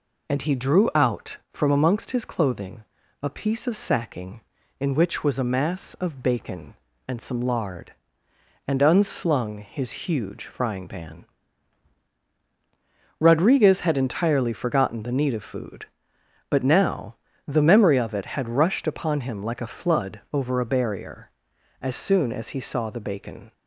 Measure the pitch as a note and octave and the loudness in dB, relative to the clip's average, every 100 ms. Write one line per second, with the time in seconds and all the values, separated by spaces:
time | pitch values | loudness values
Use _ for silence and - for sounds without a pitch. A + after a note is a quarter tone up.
0 | _ _ _ C#3+ D3+ C3 B2+ E3 A3+ D3+ | _ _ _ -2 0 -2 4 4 4 4
1 | B2+ G2+ - - _ - C#3+ C#3+ D#3 G#3 | 2 0 -10 -18 _ -2 2 4 4 2
2 | - B3 - - C#3+ A2 F#2+ G2 - _ | -2 -6 -4 0 0 0 -8 -10 -20 _
3 | _ _ C#3+ - G#3+ A3 - A3 - B2+ | _ _ -8 -4 -4 -2 -4 -6 -2 -2
4 | A2+ - F2+ A2+ _ _ _ _ C#3 C#3 | -2 -10 -12 -12 _ _ _ _ -2 2
5 | F3 - D3 B2+ B2 B2+ D3+ F#3 - - | 2 2 -2 0 0 0 -2 -4 -10 -6
6 | F3+ C3+ B2+ A#2+ - F2+ D#2 - _ _ | -6 -2 -2 -2 -4 -10 -12 -20 _ _
7 | - A#2+ - A#2+ B2 A#2+ G2+ F2 - _ | -10 -8 -4 -2 -2 -2 -4 -8 -14 _
8 | _ _ _ _ _ _ - C3+ C#3+ F#3 | _ _ _ _ _ _ -4 2 4 6
9 | G3+ - E3+ C#3 A2 G#2+ G#2 - B2+ - | 2 -2 0 0 0 -8 -10 -6 -6 -6
10 | - D3+ F#2+ - - - A#2+ G2 F2+ F2+ | -2 -2 -2 -8 -16 -4 -4 -4 -8 -10
11 | E2 E2 - _ _ _ _ _ _ _ | -10 -14 -20 _ _ _ _ _ _ _
12 | _ _ _ _ _ _ _ _ _ _ | _ _ _ _ _ _ _ _ _ _
13 | _ _ D#3+ D#3+ F#3+ C4+ G3+ F#3 F3 C#3 | _ _ 4 6 6 6 6 6 2 2
14 | C3 - E3+ C#3+ A#2+ A2+ B2 C#3 C3 A2+ | 0 0 2 2 0 -2 0 2 0 -2
15 | A2+ B2+ D3 A2 - G2 F#2+ - - _ | -4 0 0 -2 -6 -10 -10 -14 -18 _
16 | _ _ _ _ _ D3 C3 E3+ D3+ - | _ _ _ _ _ 0 4 4 2 -2
17 | A2 - _ _ - D3 D3+ G#3+ G3 C3 | -10 -16 _ _ -2 4 6 8 6 4
18 | A#2 G#2 - - A#2 A#2+ E3+ - E3 - | 2 -2 -4 -6 -2 2 2 0 -4 -4
19 | D#3+ D3 B2+ G#2 G#2 A#2 A2+ - E3+ D3+ | -2 -2 -2 -4 -4 -6 -8 -4 0 0
20 | G2 - _ D3 B2 B2+ A#2 C3 A#2+ G2 | -2 -10 _ -4 -2 -2 0 0 0 -4
21 | E2+ - - _ _ _ _ _ C3+ - | -8 -14 -20 _ _ _ _ _ -6 -6
22 | - G3 B2+ A2 A2 C3+ - B2+ A2+ A2 | 0 2 2 -2 -6 -6 -4 -4 -4 -6
23 | G#2 G2 - - - _ | -6 -8 -8 -14 -16 _